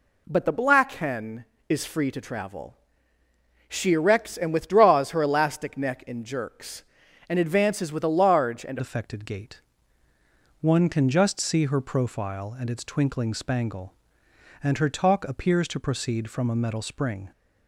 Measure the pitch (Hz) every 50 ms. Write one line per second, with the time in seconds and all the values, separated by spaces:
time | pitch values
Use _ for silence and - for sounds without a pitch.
0 | _ _ _ _ _ - 151 - - 165 151 - 247 277 285 277 262 269 - -
1 | 175 143 127 113 110 110 110 120 120 _ _ _ _ _ 156 139 - - - 165
2 | 147 135 - 131 - - 127 110 98 95 98 85 65 - - _ _ _ _ _
3 | _ _ _ _ _ _ _ _ _ _ _ _ _ _ - - - 190 170 156
4 | 156 196 214 - - - - - 180 160 160 160 - - 185 214 226 190 156 139
5 | 139 - - 165 151 143 143 147 156 151 - - - 147 - 135 139 135 127 -
6 | - - 123 117 113 117 135 131 110 - _ _ - - - - _ _ _ _
7 | _ _ _ _ - - 170 180 175 156 165 202 202 208 202 - 190 151 151 156
8 | 165 160 156 175 196 196 180 156 131 117 117 117 - - 131 127 131 - - 120
9 | 107 - - 104 104 - 107 95 107 - - - _ _ _ _ _ _ _ _
10 | _ _ _ _ _ _ _ _ _ _ _ _ - 156 160 170 175 165 - 156
11 | 135 127 131 175 196 202 - - - - - 160 156 135 143 139 131 - - 135
12 | 123 117 - - 104 98 98 98 98 104 117 131 123 117 120 113 - - - 147
13 | 143 139 - 131 120 113 110 - - - 127 123 117 110 98 95 92 98 _ _
14 | _ _ _ _ _ _ _ _ _ - - - - 143 139 - 156 143 - -
15 | - 185 196 196 - - 131 - - 180 175 175 170 - - 135 - - 127 -
16 | - - 117 113 110 110 - - 123 117 117 117 117 113 110 110 107 - - -
17 | 147 127 104 95 98 92 _ _ _ _ _ _ _